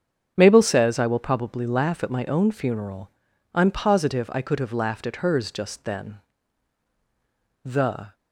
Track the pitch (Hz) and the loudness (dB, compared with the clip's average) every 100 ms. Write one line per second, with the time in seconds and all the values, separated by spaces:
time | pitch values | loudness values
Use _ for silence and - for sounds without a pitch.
0 | _ _ _ - 185 220 220 127 117 117 | _ _ _ 6 8 8 6 2 2 0
1 | 117 117 - 127 120 120 120 123 151 170 | -2 -2 -2 -2 -2 -6 -2 0 0 -2
2 | - 123 123 147 208 208 131 110 101 95 | -4 -4 -2 0 0 0 -4 -4 -6 -10
3 | 95 _ _ _ _ 170 185 - 214 196 | -14 _ _ _ _ 0 0 2 0 2
4 | 151 131 117 131 - 139 120 117 110 110 | 2 -2 -4 -6 -4 -4 -2 -4 -4 -4
5 | 120 - 180 151 107 - 104 - - 101 | -10 -4 0 0 -2 -8 -10 -10 -8 -8
6 | 104 104 _ _ _ _ _ _ _ _ | -10 -18 _ _ _ _ _ _ _ _
7 | _ _ _ _ _ _ 135 131 127 - | _ _ _ _ _ _ -6 -2 -2 -2
8 | 104 _ _ | -14 _ _